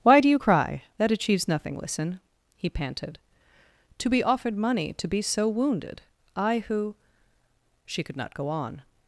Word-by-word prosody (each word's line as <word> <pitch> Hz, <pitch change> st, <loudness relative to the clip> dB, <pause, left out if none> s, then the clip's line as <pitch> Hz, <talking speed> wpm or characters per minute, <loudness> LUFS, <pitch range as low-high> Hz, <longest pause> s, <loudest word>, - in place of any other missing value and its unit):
"Why 260 Hz, +4 st, +11 dB
do 285 Hz, -, +6 dB
you 285 Hz, 0 st, +6 dB
cry? -, -, +3 dB
that 220 Hz, +1 st, +3 dB
achieves 200 Hz, -4 st, +2 dB
nothing 150 Hz, -3 st, -2 dB
listen" 170 Hz, +6 st, -5 dB, 0.4 s
he -, -, -3 dB
panted. -, -, -7 dB, 0.8 s
"To 255 Hz, -, 0 dB
be 250 Hz, -2 st, +4 dB
offered 240 Hz, -3 st, +1 dB
money 225 Hz, -6 st, 0 dB
to 190 Hz, -, -6 dB
be 200 Hz, +3 st, 0 dB
so 210 Hz, +1 st, +1 dB
wounded 250 Hz, +6 st, -1 dB, 0.3 s
I 225 Hz, +4 st, +1 dB
who" 210 Hz, -1 st, -3 dB, 0.9 s
She -, -, -4 dB
could -, -, -12 dB
not -, -, -7 dB
go 140 Hz, -, -6 dB
on. 150 Hz, -2 st, -5 dB
215 Hz, 165 wpm, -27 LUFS, 185-240 Hz, 0.9 s, Why